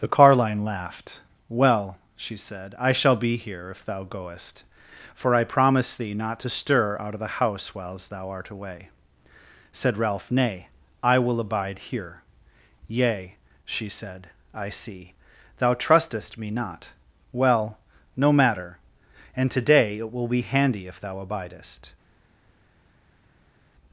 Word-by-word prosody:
The - - -1
carline 120 -7 +7
laughed: 95 -5 -8 0.3
"Well," 115 -6 +3 0.2
she 110 - -8
said, 100 -2 -9
"I 130 +1 +4
shall 130 0 +5
be 120 +1 0
here 95 -6 -11
if 95 +1 -15
thou 95 - -6
goest; 90 -2 -11 0.5
for 125 -1 +1
I 120 - +5
promise 130 +1 +3
thee 105 -4 -6
not 110 +2 -4
to 125 - -5
stir 115 -6 +2
out 105 +1 -7
of 110 - -9
the 110 -1 -6
house 100 -3 -1
whiles 95 -1 -8
thou 95 -2 -10
art 95 +1 -10
away." 95 -4 -13 0.8
Said 105 - -1
Ralph: 105 -3 -2
"Nay, 120 -9 0 0.3
I 125 +1 +6
will 120 -1 +1
abide 100 -3 -3
here." - - -9 0.6
"Yea," 110 -6 -1 0.3
she 110 - -4
said, 95 -3 -6 0.3
"I 100 -2 -6
see: 95 -3 -7 0.5
thou 125 0 +3
trustest 160 -3 +3
me 110 -2 -8
not. 105 -7 -7 0.4
Well, 120 -4 +2 0.4
no 145 +2 +5
matter; 105 -11 +3 0.6
and 130 0 0
to 130 - +1
day 120 -6 +5
it 110 -1 -7
will 120 0 -4
be 125 +1 +1
handy 130 -8 +1
if 90 0 -14
thou 95 -1 -9
abidest. 95 -2 -8
110 Hz, 145 wpm, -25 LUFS, 95-125 Hz, 0.8 s, carline